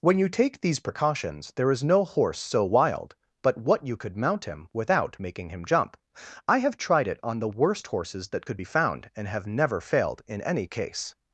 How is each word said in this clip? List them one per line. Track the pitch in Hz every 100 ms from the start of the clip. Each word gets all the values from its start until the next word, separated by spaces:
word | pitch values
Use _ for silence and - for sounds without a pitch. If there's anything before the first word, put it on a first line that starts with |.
When | 165 190
you | 190
take | 190 269 -
these | 180 143
precautions, | - - 151 147 85 73 -
there | - 131
is | 127
no | 147 190
horse | 190 - 101 -
so | - 120
wild, | 98 113 151 - - - _ _
but | 131 120
what | 113 220
you | 135
could | 113 104 95
mount | 127 202
him | - 78 80
without | 113 110 185 92 -
making | 92 - 85
him | 90 85
jump. | 165 104 - _ - - - -
I | 247
have | 269 -
tried | - 160 104
it | -
on | 117 113
the | 110
worst | 107 156 208 -
horses | 98 85 95 92
that | 95
could | - 101
be |
found, | 92 156 151 67 -
and | - 101
have | 107 98
never | 110 151 95
failed | - 143 85 64 -
in | 104
any | - 170 92
case. | 117 95 - - _ _